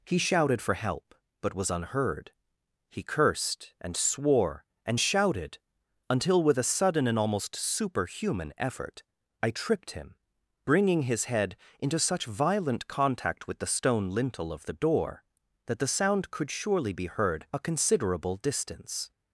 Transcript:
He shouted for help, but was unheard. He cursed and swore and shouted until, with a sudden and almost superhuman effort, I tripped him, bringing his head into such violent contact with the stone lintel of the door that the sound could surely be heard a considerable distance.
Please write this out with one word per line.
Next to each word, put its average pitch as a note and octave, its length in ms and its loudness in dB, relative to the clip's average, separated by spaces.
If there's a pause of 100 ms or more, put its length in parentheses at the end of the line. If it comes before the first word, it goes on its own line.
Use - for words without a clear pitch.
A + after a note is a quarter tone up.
He F3+ 120 2
shouted D3+ 440 2
for G#2 120 0
help, F2+ 420 -4 (260)
but G2+ 140 -2
was F#2 160 -2
unheard. F2 600 -2 (580)
He - 140 -8
cursed - 760 0
and F2 160 -6
swore B2 720 2 (200)
and A#2 140 0
shouted D#3 600 0 (520)
until, E3+ 320 4
with D3 160 6
a B2 120 0
sudden D#3+ 360 4
and A2+ 140 4
almost G#2+ 360 0
superhuman G2 1000 -2
effort, - 460 -6 (400)
I A2+ 80 2
tripped - 400 -2
him, - 240 -12 (500)
bringing F3 380 4
his A#2+ 220 0
head G#2 300 0 (240)
into D3 200 -2
such - 260 -2
violent C#3+ 640 0
contact C3+ 600 -2
with - 120 -8
the G2 80 -4
stone G#2+ 420 0
lintel G2 420 -2
of D#2 140 -10
the F2 80 -6
door C3+ 500 0 (440)
that A#2 120 -4
the C3+ 80 0
sound G3 440 0
could D3 180 -4
surely E3 440 -2
be F2+ 120 -4
heard E2+ 480 -2
a C#3+ 60 -4
considerable F#2+ 760 0
distance. - 760 -6 (220)